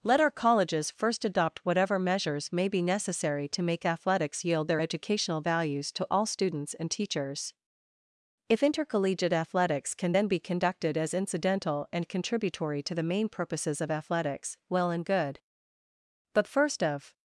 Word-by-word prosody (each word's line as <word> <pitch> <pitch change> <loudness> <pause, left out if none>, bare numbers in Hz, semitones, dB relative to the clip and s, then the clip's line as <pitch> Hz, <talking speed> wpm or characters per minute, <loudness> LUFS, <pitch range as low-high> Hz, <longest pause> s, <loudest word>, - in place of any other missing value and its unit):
Let 250 +6 +5
our 305 -1 +6
colleges 185 -12 +3
first 225 +1 -1
adopt 180 -6 0
whatever 190 +2 +3
measures 180 -5 0
may 180 +2 +1
be 195 -2 0
necessary 175 -6 0
to 180 - -2
make 170 0 -1
athletics 170 -1 0
yield 165 -3 +1
their 160 -2 +2
educational 165 +1 -1
values 155 -4 0
to 185 - -2
all 205 +3 +2
students 160 -9 -2
and 165 0 -6
teachers. 150 -9 -3 0.9
If 225 +2 +4
intercollegiate 200 - +2
athletics 165 -3 0
can 180 -1 -1
then 195 +3 +4
be 185 -5 +1
conducted 180 -3 -1
as 160 +1 -1
incidental 185 -5 -1
and 170 -1 -3
contributory 180 -7 -2
to 175 - -4
the 165 -1 -1
main 200 +6 0
purposes 165 -5 -3
of 160 - -2
athletics, 155 -2 -3
well 180 -1 +2
and 170 0 -3
good. 160 -8 0 0.9
But 210 -1 +3
first 285 -7 +2
of 145 -3 -2
175 Hz, 155 wpm, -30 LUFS, 160-195 Hz, 0.9 s, our